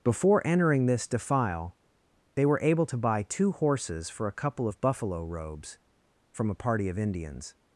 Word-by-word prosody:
Before 185 - +5
entering 155 -6 +4
this 125 -3 +1
defile 105 - -1 0.6
they 140 - +4
were 145 0 +4
able 165 +2 +4
to 125 -1 -5
buy 110 -3 +1
two 195 - +1
horses 125 - -1
for 110 -2 -5
a - - -10
couple 130 -2 -3
of 105 - -5
buffalo 110 -10 -1
robes, 80 -2 -10 0.5
from 110 -3 -2
a - - -3
party 105 0 -1
of 90 - -7
Indians. 85 -11 -6
115 Hz, 170 wpm, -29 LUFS, 90-140 Hz, 0.6 s, Before